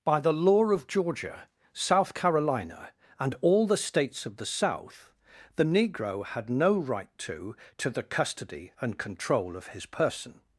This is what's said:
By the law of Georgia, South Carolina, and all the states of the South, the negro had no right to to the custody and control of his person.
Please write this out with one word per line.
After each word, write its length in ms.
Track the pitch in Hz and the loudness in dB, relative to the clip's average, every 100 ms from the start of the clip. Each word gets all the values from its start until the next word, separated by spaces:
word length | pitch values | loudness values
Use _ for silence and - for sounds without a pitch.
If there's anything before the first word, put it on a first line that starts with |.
By 160 | - 151 | 2 2
the 140 | 156 | 2
law 380 | 156 180 202 220 | 4 6 6 4
of 160 | 196 - | 0 0
Georgia, 600 | 196 170 135 90 - - _ _ | -2 0 -4 -8 -12 -18 _ _
South 420 | - - 190 185 | -8 2 4 2
Carolina, 760 | - 180 156 151 123 85 - - _ _ - | 2 4 4 2 0 -4 -12 -18 _ _ -4
and 160 | 135 127 | -4 2
all 260 | 175 202 214 | 4 4 4
the 100 | 196 | 0
states 480 | - 165 139 - | 2 0 0 -4
of 120 | - 101 | -10 -8
the 100 | 110 | -8
South, 640 | - 196 87 - - - _ _ - - - | -2 0 -2 -8 -20 -20 _ _ -20 -12 0
the 60 | |
negro 640 | 156 185 226 - 107 98 | 2 4 2 -2 -6 -6
had 240 | 98 123 110 | -8 -8 -4
no 260 | 127 175 | 2 4
right 400 | 208 135 104 95 - | 2 0 -6 -6 -14
to 360 | - 80 95 - - - | -10 -10 -10 -14 -20 -6
to 140 | 135 | -4
the 100 | 117 | -4
custody 720 | - - 143 - - 73 90 _ | -4 -2 -2 -4 -12 -12 -14 _
and 180 | 123 101 | -6 -4
control 600 | - 95 - 131 90 90 | -10 -8 0 0 0 -10
of 100 | - | -12
his 180 | 98 - | -16 -14
person. 540 | - 151 - 123 - _ | -2 -2 -2 -14 -20 _